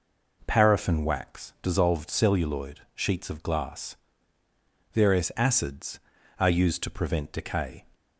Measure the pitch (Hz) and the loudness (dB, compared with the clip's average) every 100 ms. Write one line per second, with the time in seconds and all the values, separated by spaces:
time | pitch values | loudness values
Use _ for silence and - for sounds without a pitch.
0 | _ _ _ _ - 113 107 104 - 80 | _ _ _ _ -2 4 6 4 2 0
1 | 76 69 - - - _ 92 87 87 82 | 0 -2 -6 -18 -18 _ -2 2 2 2
2 | - - 107 98 78 71 69 73 _ - | -4 0 2 4 0 -2 -6 -12 _ -8
3 | - 92 - 78 - 80 67 - - - | -4 -4 -6 -8 -4 -2 -4 -10 -16 -18
4 | _ _ _ _ _ _ _ _ _ 113 | _ _ _ _ _ _ _ _ _ 2
5 | 104 92 - - 123 - 73 69 - - | 4 4 0 -2 0 0 -4 -8 -16 -16
6 | _ _ _ - 92 87 90 - - - | _ _ _ 0 2 4 2 0 -8 -4
7 | 80 80 71 - - 85 67 69 _ _ | -2 -2 -4 -10 -6 -6 -6 -12 _ _
8 | _ | _